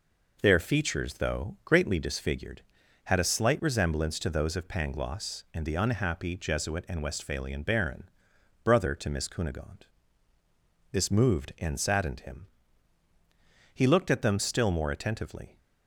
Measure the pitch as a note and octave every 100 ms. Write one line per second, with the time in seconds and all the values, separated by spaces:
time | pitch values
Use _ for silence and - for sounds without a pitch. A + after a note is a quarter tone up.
0 | _ _ _ _ G#2 F2 - D3 D3 C#2+
1 | B1 - B1 A#1+ D#2 - - E3+ - F2
2 | C#2 - - C2+ C2 - _ _ _ _
3 | - F#2 E2 - A2+ D3 D#3+ A#2+ E2+ D#2
4 | D#2+ - F#2 D#2 D#2 F2+ - - D2 C2+
5 | B1+ G2+ - - _ F2 D2+ D#2+ A2+ B2
6 | F#2 E2 F2 F2 - D#2 - D#2+ - E2+
7 | D2 - - C#2 C2+ C#2 D2 A2+ D#2+ -
8 | - _ _ _ _ _ - A#2+ D#2 C#2+
9 | - C#2 - - D#2+ C#2 - - - _
10 | _ _ _ _ _ _ _ _ _ G2
11 | - G2+ B2+ E2 C2+ - E2+ C#2 - G2+
12 | E2+ B1 - B1+ F#2+ _ _ _ _ _
13 | _ _ _ _ _ _ _ - C3 F3+
14 | - C3+ A2+ G2+ - - A2 E2 D2+ C#2+
15 | A2 A2 D#2+ - - _ _ _